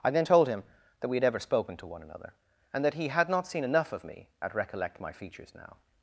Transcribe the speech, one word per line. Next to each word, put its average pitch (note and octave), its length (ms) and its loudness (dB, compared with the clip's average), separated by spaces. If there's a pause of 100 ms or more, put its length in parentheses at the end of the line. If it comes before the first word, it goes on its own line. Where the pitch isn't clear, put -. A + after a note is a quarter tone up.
I C3 80 2
then D#3+ 140 2
told E3+ 240 8
him G#2 160 -2 (380)
that B2+ 80 -2
we B2+ 80 0
had B2 80 4
ever A#2 140 4
spoken G2 380 0
to F2+ 100 -14
one E2 160 -12
another, D#2 300 -14 (400)
and C#3 120 0
that C#3+ 100 2
he D#3 140 -4
had E3 200 2
not F#3 180 0
seen D3+ 180 -4
enough D3 280 2
of F#2 140 -8
me E2 240 -14 (140)
at F#2+ 120 -4
recollect F#2+ 460 -4
my E2 120 -8
features - 420 -14
now. - 220 -18 (280)